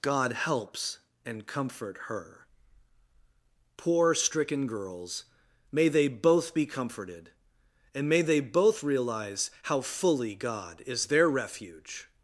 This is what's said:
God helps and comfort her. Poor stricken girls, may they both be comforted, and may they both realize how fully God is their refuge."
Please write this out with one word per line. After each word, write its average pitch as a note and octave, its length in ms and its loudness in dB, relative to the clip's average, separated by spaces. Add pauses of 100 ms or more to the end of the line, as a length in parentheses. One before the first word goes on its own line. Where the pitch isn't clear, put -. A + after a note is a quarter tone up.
God C3+ 320 0
helps - 640 -4 (260)
and A2 200 -10
comfort A#2+ 520 -6 (100)
her. - 400 -10 (1300)
Poor E3+ 380 4
stricken C#3+ 520 0
girls, F#2 580 -8 (460)
may D#3+ 160 4
they D3 200 4
both E3 460 4
be D#3 120 2
comforted, G2 680 -8 (640)
and C#3+ 120 -2
may E3 140 4
they D#3 180 4
both F3 440 4
realize A#2 680 -2 (120)
how C#3+ 180 0
fully B2+ 540 0
God G2+ 500 -8
is B2 220 -4
their D#3+ 220 4
refuge." G#2+ 800 -6 (140)